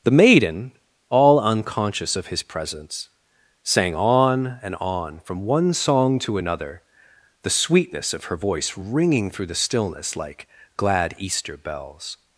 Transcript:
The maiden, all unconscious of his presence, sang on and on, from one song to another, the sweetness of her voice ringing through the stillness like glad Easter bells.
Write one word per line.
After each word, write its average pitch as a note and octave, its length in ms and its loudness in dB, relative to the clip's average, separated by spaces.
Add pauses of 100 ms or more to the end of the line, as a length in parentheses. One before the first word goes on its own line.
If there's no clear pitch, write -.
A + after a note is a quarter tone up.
The A#2 80 4
maiden, B2+ 600 6 (380)
all C#3+ 300 6
unconscious G#2+ 760 -2
of F#2 120 -6
his F2 140 -6
presence, D#2 680 -10 (520)
sang F2+ 320 2
on B2+ 680 2
and F#2+ 140 -8
on, F2 420 -6
from F#2+ 240 -8
one D#3+ 320 0
song C3 440 2
to G#2+ 200 -4
another, E2+ 460 -6 (600)
the G2 80 -4
sweetness - 600 0
of D#2 120 -8
her F2 120 -6
voice F2+ 400 -4
ringing A#2 520 0
through F#2+ 180 -8
the E2 80 -10
stillness G2 600 -4
like D2+ 320 -10 (300)
glad F#2 420 0
Easter F2+ 380 -8
bells. D2 600 -12 (180)